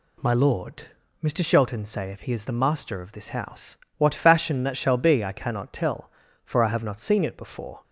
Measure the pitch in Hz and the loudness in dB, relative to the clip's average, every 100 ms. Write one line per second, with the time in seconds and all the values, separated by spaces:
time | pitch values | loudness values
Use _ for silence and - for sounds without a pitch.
0 | _ _ 127 120 139 98 - - - _ | _ _ 0 2 2 2 -4 -14 -20 _
1 | _ _ 151 - 170 165 127 117 104 110 | _ _ -4 -2 2 4 4 -2 -6 -6
2 | 95 98 - 117 117 120 135 156 - 98 | -8 -8 -4 -4 -4 0 0 0 -6 -8
3 | 92 104 - 123 - - - - _ _ | -8 -12 -8 -8 -8 -12 -14 -16 _ _
4 | 147 - 165 165 - 135 131 127 139 127 | 0 6 6 6 2 -2 -2 0 0 2
5 | 160 135 98 - 127 107 - - 160 110 | 4 2 0 -4 -6 -6 -8 -4 -4 -4
6 | - _ _ _ _ 123 113 110 110 101 | -12 _ _ _ _ 2 2 0 -4 -8
7 | - 208 143 - - - - - _ | 0 2 2 -6 -12 -10 -12 -14 _